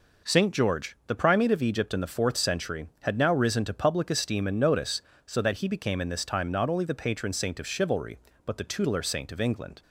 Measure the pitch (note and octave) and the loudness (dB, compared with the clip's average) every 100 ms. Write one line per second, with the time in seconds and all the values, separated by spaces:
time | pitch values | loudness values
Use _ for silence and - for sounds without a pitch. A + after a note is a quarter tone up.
0 | _ _ - E3+ G3 D#3 A2+ D#2+ C#2 - | _ _ 2 4 4 4 2 2 -4 -16
1 | - A2 E3 F#3+ A#3 F#3+ A#2+ G#2+ G#2+ F#2+ | -6 2 4 6 4 2 2 0 0 -2
2 | F#2 - A#2 - - F2 - D#2+ D#2 _ | -2 0 0 0 -2 -2 -4 -8 -10 _
3 | - G#2+ D3+ D#3+ A#2 A2 G#2+ G2 D3+ E3+ | -4 2 2 4 2 2 -2 0 2 2
4 | - D#3 - G#2 G2 G#2 C#3+ A#2+ C2 - | -2 -2 0 -2 0 2 2 2 0 -6
5 | _ - - B2 G#2+ G2+ G3 - G#2+ F#2 | _ -20 -4 0 0 0 -4 -2 -2 -2
6 | F2 E2+ - G2 F2 G2 B2 F3 E3+ C#3 | -2 -4 -2 -2 0 0 0 0 -2 -2
7 | A#2 A2 G2+ F#2 F#2+ E2+ D#2 - D3+ G2 | -2 -2 -4 -2 -4 -4 -8 -4 0 0
8 | A#1 A1+ - _ - A2 B2+ - F3+ F#2+ | -2 -12 -18 _ -8 -6 -6 -2 0 0
9 | - D2+ C2+ E2 A#2 A2+ G1+ - _ | -2 -4 -6 -2 -2 -2 -6 -14 _